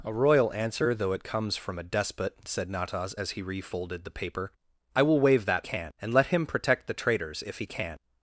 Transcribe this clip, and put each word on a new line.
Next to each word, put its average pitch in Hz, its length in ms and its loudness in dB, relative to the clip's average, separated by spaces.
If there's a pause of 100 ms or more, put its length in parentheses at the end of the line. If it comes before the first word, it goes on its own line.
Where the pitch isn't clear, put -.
"A 117 80 -4
Royal 131 420 4
answer, 113 420 0
though 98 180 0
it 95 100 -4
comes 110 340 -2
from 92 200 -8
a 87 60 -8
despot," - 640 -4
said 92 220 -4
Natas 92 480 -4
as 101 140 -4
he 101 120 -6
refolded 90 640 -6
the 98 60 -10
paper. 95 420 -6 (420)
"I 135 80 6
will 151 160 6
waive 135 260 6
that 92 220 0
can, 85 300 -6 (120)
and 113 100 -4
let 135 140 6
him 165 200 0
protect - 400 0
the - 80 -6
traitors, 85 480 -2
if 101 160 -10
he 104 80 -4
can. 85 300 -8 (260)